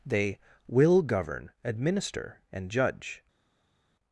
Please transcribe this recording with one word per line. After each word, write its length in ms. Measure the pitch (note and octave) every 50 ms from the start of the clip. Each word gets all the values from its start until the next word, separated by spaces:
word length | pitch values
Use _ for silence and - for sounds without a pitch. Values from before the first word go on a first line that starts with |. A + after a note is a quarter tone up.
| _
They 360 | C#3+ A#2+ G#2 G2+ G2+ F#2+ _ _ _ _ _ _
"will 380 | - A#2 B2+ C#3+ E3 F3+ F#3+ E3+
govern,'' 480 | A#2 A2+ F#2+ F2 D2+ D2 B1 B1 - _ _ -
administer, 760 | B2+ G#2+ A2+ B2+ D#3+ F#3+ G3+ - - - - - - - _ _ _ -
and 180 | G2 F#2 F2+
judge. 500 | G#2+ B2+ C3 G2+ - - - - - - _ _ _ _ _ _ _ _ _ _ _ _ _ _ _ _ _ _